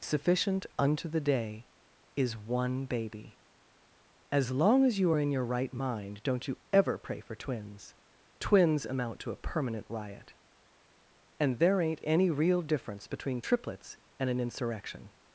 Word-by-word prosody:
Sufficient 180 +5 +2
unto 150 +4 +2
the 160 0 -1
day 120 -6 -1 0.5
is 125 -4 0
one 125 +4 -2
baby. 110 -4 -6 0.9
As 140 -3 +2
long 205 - +6
as 250 -6 +4
you 185 -3 +4
are 155 -2 +3
in 145 -1 +1
your 130 -3 0
right 125 +1 -2
mind 105 -6 -5
don't 130 +1 -2
you 130 - -3
ever 195 0 +5
pray - - -8
for 110 - -11
twins. 105 -6 -8 0.5
Twins 165 -8 +5
amount 125 -3 -4
to - - -6
a - - -9
permanent 120 -9 -4
riot. 105 -3 -9 1.1
And 130 -5 +2
there 185 +2 +5
ain't 160 -2 -1
any 170 +4 +4
real 175 +4 +3
difference 125 -10 -4
between 125 -3 -4
triplets 245 - -2 0.2
and 130 - 0
an 125 0 0
insurrection. 120 -3 -5
130 Hz, 155 wpm, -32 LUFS, 115-160 Hz, 1.1 s, long